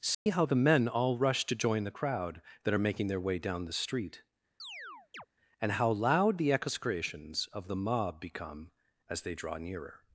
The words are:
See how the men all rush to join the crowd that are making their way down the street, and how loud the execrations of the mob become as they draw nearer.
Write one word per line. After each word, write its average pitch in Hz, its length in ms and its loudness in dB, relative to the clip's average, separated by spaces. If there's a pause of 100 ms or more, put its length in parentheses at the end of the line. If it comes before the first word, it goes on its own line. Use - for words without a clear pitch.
See - 300 0
how 170 160 4
the 139 80 2
men 127 320 8
all 120 320 0
rush 131 260 2
to 123 100 0
join 110 280 2
the 101 140 -6
crowd 92 460 -4 (220)
that 104 100 2
are 104 60 4
making 104 280 2
their 95 120 0
way 92 180 0
down 90 280 -4
the 80 80 -8
street, - 500 -6 (1400)
and 107 120 0
how 117 180 2
loud 156 460 2
the 147 160 2
execrations 82 1000 -4
of 92 160 -8
the 95 80 -2
mob 98 420 -2
become 80 540 -12 (360)
as 87 140 -6
they 87 120 -6
draw 80 220 -6
nearer. 82 460 -10 (120)